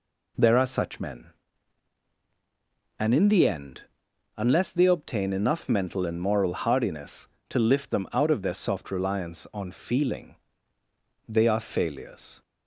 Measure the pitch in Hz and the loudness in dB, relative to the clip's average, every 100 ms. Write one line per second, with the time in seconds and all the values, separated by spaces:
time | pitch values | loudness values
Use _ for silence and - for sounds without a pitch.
0 | _ _ _ - 117 120 131 - 92 - | _ _ _ 2 4 6 2 -2 -4 -6
1 | 78 62 80 _ _ _ _ _ _ _ | -10 -10 -18 _ _ _ _ _ _ _
2 | _ _ _ _ _ _ _ _ _ _ | _ _ _ _ _ _ _ _ _ _
3 | 110 131 202 202 127 80 71 - - _ | 2 4 4 6 4 0 -10 -16 -20 _
4 | _ _ _ - 117 151 190 170 180 170 | _ _ _ -2 2 2 2 2 2 2
5 | - 113 98 95 107 165 - 107 90 95 | -2 -2 0 0 0 -2 0 -2 0 -2
6 | 90 85 95 104 92 87 113 131 113 76 | -4 -2 0 0 0 -2 0 0 0 -4
7 | 73 - - _ _ 131 113 139 - 107 | -10 -14 -16 _ _ 0 2 2 0 -4
8 | 95 123 156 127 92 87 - 98 - 95 | -2 0 0 0 -2 -2 -2 -4 -4 -4
9 | 92 98 87 85 - 107 92 - - 123 | -2 -2 -4 -8 -8 -8 -8 -10 -4 -2
10 | 139 69 62 78 _ _ _ _ _ _ | 0 -4 -10 -20 _ _ _ _ _ _
11 | _ _ - 110 113 110 - - 82 69 | _ _ -2 2 4 2 -2 -2 -2 -4
12 | 62 - - - _ _ | -14 -14 -14 -16 _ _